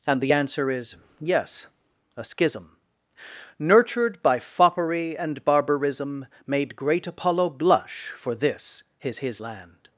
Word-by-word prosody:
and 140 -2 +3
the 135 +3 +3
answer 145 -1 +2
is, 125 -3 -3 0.2
Yes, 170 +4 -1 0.5
a - - -9
schism - - -2 0.8
Nurtured 235 +8 +4
by 125 - +4
foppery 170 0 +2
and 150 -5 -6
barbarism, 140 -1 +1 0.2
Made 140 -2 -2
great 155 +6 -1
Apollo 180 +1 0
blush 140 -6 +1
for - - -6
this - - -2
his - - -5
his 125 -6 -4
land. 95 -6 -12
145 Hz, 125 wpm, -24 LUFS, 135-170 Hz, 0.8 s, Nurtured